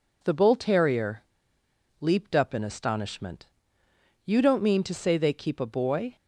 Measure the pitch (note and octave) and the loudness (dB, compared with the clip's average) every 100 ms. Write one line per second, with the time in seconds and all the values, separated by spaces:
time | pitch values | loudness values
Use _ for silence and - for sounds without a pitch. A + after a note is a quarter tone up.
0 | _ _ - D#3 G#3 A#3+ - F#3 D#3+ B2 | _ _ -4 4 4 4 2 2 4 2
1 | G#2+ A2 _ _ _ _ _ _ _ _ | -2 -6 _ _ _ _ _ _ _ _
2 | D3+ G3 - D#3 C3 A2+ G#2+ - A#2+ G#2+ | 0 0 0 0 0 -4 -6 -6 -4 -4
3 | G2+ - F#2+ D#2 - _ _ _ _ _ | -6 -10 -12 -12 -20 _ _ _ _ _
4 | _ _ - A3 C#4 B3+ G#3+ G3 F#3 F3+ | _ _ -2 2 2 2 2 0 -2 -4
5 | F3+ E3 D3+ C#3+ - D3 A#2+ C3 B2+ D3 | -2 0 0 -2 -6 -6 -6 -4 -2 -2
6 | A#3+ _ | -6 _